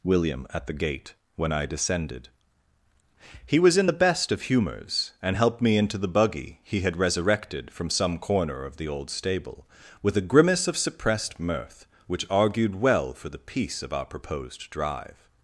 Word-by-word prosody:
William 80 -8 +1
at - - -6
the - - -7
gate 75 -2 -5 0.2
when 80 0 -2
I 75 -1 -1
descended. 80 -9 -3 1.2
He 150 - +4
was 180 +1 +7
in 200 -2 +5
the 170 - +4
best 180 +1 +3
of - - -1
humors, 125 -7 0
and 95 +1 -1
helped 115 +2 +2
me 115 -3 +4
into 105 0 +1
the 100 0 -3
buggy 90 - 0
he 100 - -3
had 90 -3 0
resurrected 95 +4 0
from 85 -2 -7
some 85 0 +1
corner 80 -9 -2
of 70 - -13
the 80 - -7
old 70 -3 -7
stable, 95 -1 -5 0.4
with 100 0 +1
a - - +4
grimace 165 - +6
of 175 -2 -1
suppressed 110 - -1
mirth 85 0 -6 0.2
which 90 - -4
argued 105 +1 +2
well 65 -8 +2
for - - -12
the - - -14
peace - - -5
of - - -10
our - - -3
proposed 65 -4 -10
drive. - - -7
95 Hz, 180 wpm, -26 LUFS, 80-110 Hz, 1.2 s, was